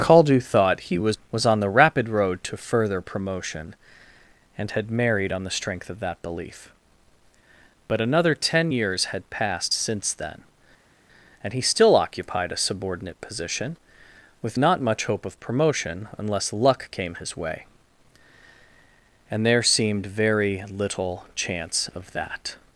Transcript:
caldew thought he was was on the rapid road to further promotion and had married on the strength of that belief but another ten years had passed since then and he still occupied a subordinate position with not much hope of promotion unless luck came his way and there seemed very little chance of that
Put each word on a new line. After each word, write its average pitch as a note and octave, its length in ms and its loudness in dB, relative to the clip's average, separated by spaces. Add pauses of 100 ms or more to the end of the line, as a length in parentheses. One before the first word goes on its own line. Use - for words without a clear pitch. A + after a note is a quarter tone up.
caldew D3 400 8
thought F#2+ 480 2
he A2+ 80 -2
was G#2+ 220 0 (120)
was A#2 140 -2
on A2 140 6
the G2+ 100 0
rapid B2 400 4
road G2 340 0
to - 140 -8
further G#2 440 0
promotion F#2+ 760 -8 (840)
and G#2 140 -4
had G#2+ 180 -2
married A2+ 420 2
on F#2 120 -4
the F#2 140 -6
strength F#2 340 -8
of F#2+ 80 -12
that F2+ 240 -6
belief - 480 -10 (1160)
but A2+ 140 0
another D#3 320 2
ten E3 400 0
years G#2+ 380 -2
had - 200 -8
passed - 460 -4
since - 420 -4
then - 280 -10 (1040)
and G2+ 80 -6
he B2 100 -4
still A3 340 6
occupied F2 560 0
a F2 60 -8
subordinate F#2 640 -4
position G#2+ 560 -8 (640)
with A#2 200 -2
not D#3+ 240 2
much A2+ 240 0
hope G2+ 200 -2
of F#2+ 140 -10
promotion A#2 720 -2 (100)
unless G2+ 320 -2
luck B2 400 2
came F2 240 -6
his - 220 -12
way E2 240 -6 (1700)
and A2 140 0
there A#2 180 6
seemed G#2 440 2
very G2+ 600 2
little F#2+ 540 -4 (120)
chance - 600 -4
of F#2+ 160 -12
that - 460 -8 (180)